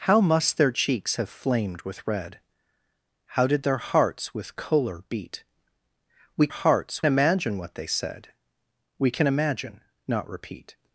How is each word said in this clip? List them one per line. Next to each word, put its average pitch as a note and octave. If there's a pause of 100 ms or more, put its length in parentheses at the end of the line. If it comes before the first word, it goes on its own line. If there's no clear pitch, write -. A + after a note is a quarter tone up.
How G3+
must D#3+
their C#3
cheeks -
have G#2
flamed G#2+
with -
red F#2 (960)
How B2+
did C#3
their C#3
hearts -
with -
choler A2
beat! - (960)
We D3+
hearts -
imagine C#3
what E2+
they D#2+
said F2 (680)
We C3
can D3+
imagine, C#3 (260)
not A2
repeat! - (180)